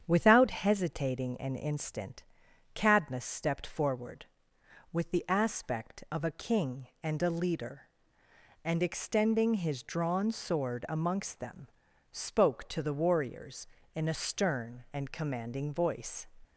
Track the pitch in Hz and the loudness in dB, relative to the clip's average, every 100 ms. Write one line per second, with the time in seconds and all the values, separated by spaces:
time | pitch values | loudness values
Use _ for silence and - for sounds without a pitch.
0 | - 170 220 233 254 - 196 208 175 - | 4 6 10 10 8 4 2 2 0 0
1 | 135 127 127 123 135 131 151 147 - - | -2 0 -4 -4 -4 -2 -2 -4 -4 -8
2 | 101 - - - - - _ - 214 208 | -8 -12 -20 -20 -20 -20 _ 0 4 4
3 | 156 127 - - 151 139 - - 143 127 | 2 -6 -6 -4 -2 -2 -6 0 0 0
4 | - - - _ _ _ _ - - 165 | -8 -14 -20 _ _ _ _ -20 -6 -4
5 | 165 180 - 190 220 - - 113 - - | 0 -2 2 2 2 -2 -4 -4 -6 -18
6 | - 151 160 - - 226 139 127 131 _ | -8 -4 -4 -6 0 0 0 -6 -12 _
7 | 160 151 175 170 180 160 123 143 - _ | -4 0 0 0 -2 -2 -6 -12 -20 _
8 | _ _ _ - - - 160 170 175 - | _ _ _ -20 -20 -10 -4 0 0 -2
9 | - 214 214 220 226 220 165 135 - 170 | 0 2 4 4 2 2 0 -2 -4 -2
10 | 170 185 214 - - 165 131 120 - 156 | 0 2 0 -2 -2 0 0 -4 -4 -2
11 | 165 190 - - 117 - 139 _ _ _ | 0 -2 -4 -10 -12 -12 -20 _ _ _
12 | _ - - - 180 120 - - 147 143 | _ -12 -2 6 6 4 -8 -4 -4 0
13 | 170 170 127 - - - - - - 165 | 2 2 0 -8 -14 -14 -16 -20 -10 -4
14 | 156 156 - - 196 135 117 123 - 143 | -2 -2 -6 0 0 0 -4 -12 -8 -6
15 | 139 - 151 123 117 131 147 147 170 117 | -6 -4 -4 -4 -4 -4 -4 0 0 0
16 | - - - - - | -8 -12 -16 -20 -20